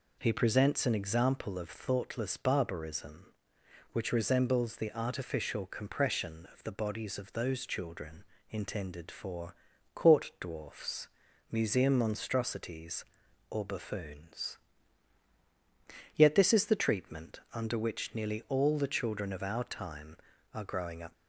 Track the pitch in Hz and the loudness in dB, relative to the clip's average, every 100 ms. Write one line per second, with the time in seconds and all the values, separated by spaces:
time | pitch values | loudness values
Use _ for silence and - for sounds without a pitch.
0 | _ _ 117 110 117 113 139 - 127 110 | _ _ -2 2 2 4 4 2 0 0
1 | 101 113 127 131 - 90 85 - - 127 | 0 2 2 2 -4 -6 -8 -10 -2 -2
2 | - - 101 - 127 139 117 87 80 78 | -2 -6 -6 -2 2 2 0 -2 -6 -8
3 | 80 80 92 _ _ _ _ - - 120 | -10 -16 -20 _ _ _ _ -20 -6 -4
4 | - 117 110 127 123 127 117 - 110 113 | 0 0 2 2 4 2 0 -4 -6 -2
5 | 117 120 - 127 - 107 92 - 101 - | -4 -4 -4 -2 -2 -4 -6 -8 -8 -2
6 | 135 - 85 80 80 - - 98 107 107 | 0 0 -6 -10 -18 -10 -10 -4 -4 -4
7 | 107 - 98 - 127 131 - - 85 82 | -6 -8 -8 -4 -2 -2 -4 -6 -6 -8
8 | 78 80 - - _ 110 101 107 95 87 | -12 -12 -18 -20 _ -6 -4 -4 -4 -6
9 | 80 - 98 87 85 - _ _ _ - | -10 -10 -6 -6 -8 -12 _ _ _ 6
10 | 170 151 - _ 87 80 76 - - - | 8 8 6 _ -8 -6 -8 -10 -10 -10
11 | - _ _ _ _ 113 110 127 135 131 | -12 _ _ _ _ 0 2 4 4 4
12 | 110 107 - 131 - - - 80 82 - | 2 0 0 0 0 -6 -8 -10 -8 -10
13 | - _ _ _ _ 110 98 95 - 98 | -12 _ _ _ _ -4 -4 -6 -4 -6
14 | 78 73 82 - - - _ _ _ _ | -6 -12 -16 -10 -10 -10 _ _ _ _
15 | _ _ _ _ _ _ _ _ - - | _ _ _ _ _ _ _ _ -20 -20
16 | - - 151 147 190 220 - 147 - 101 | -14 8 8 10 6 4 4 0 2 0
17 | - 80 80 - _ 117 113 113 113 110 | -2 -12 -12 -18 _ -4 -2 0 0 -2
18 | - 117 107 107 - 135 143 151 139 - | -6 -4 -2 -4 0 2 4 2 0 0
19 | 117 104 101 92 98 113 123 - 90 76 | -2 -2 -2 -2 -2 -2 -4 -6 -6 -6
20 | 78 80 - _ _ 113 98 95 87 82 | -12 -18 -20 _ _ -10 -4 -4 -4 -6
21 | 85 _ | -12 _